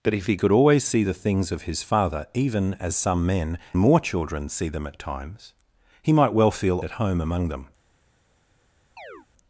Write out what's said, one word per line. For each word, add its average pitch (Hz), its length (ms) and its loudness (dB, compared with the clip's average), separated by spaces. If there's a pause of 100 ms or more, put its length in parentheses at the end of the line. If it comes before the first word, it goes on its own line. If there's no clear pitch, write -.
But 107 100 2
if 98 120 -4
he 101 120 0
could 95 140 2
always 139 320 6
see 113 200 0
the 95 120 0
things 95 380 -2
of 85 100 -6
his 80 200 -6
father 80 520 -2
even 107 460 -2
as 87 160 -4
some 87 300 0
men 85 320 -2 (200)
more 123 220 4
children 78 500 -4
see 85 200 -6
them 76 180 -6
at 69 120 -14
times, 73 540 -12 (480)
he 156 120 0
might 143 200 4
well 110 180 6
feel 90 320 0
at 85 80 -8
home 95 280 -2
among 85 280 -2
them. 71 200 -8 (1800)